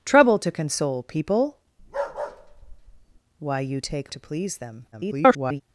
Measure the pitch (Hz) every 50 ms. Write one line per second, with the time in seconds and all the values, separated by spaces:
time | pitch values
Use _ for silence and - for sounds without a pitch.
0 | _ - - 285 285 240 214 202 - 175 - - 156 147 - - 156 143 131 123
1 | 123 - - 156 156 - 196 226 269 294 - _ _ _ _ _ - - - 554
2 | - - - - - - - - - - - - - - - - - - - -
3 | - _ _ - _ _ _ _ 151 147 139 135 139 131 139 135 - - 160 143
4 | 139 - - 135 - - 151 160 190 196 - - 123 117 113 117 120 _ - 107
5 | 175 202 214 139 151 262 - 139 135 127 143 139 _ _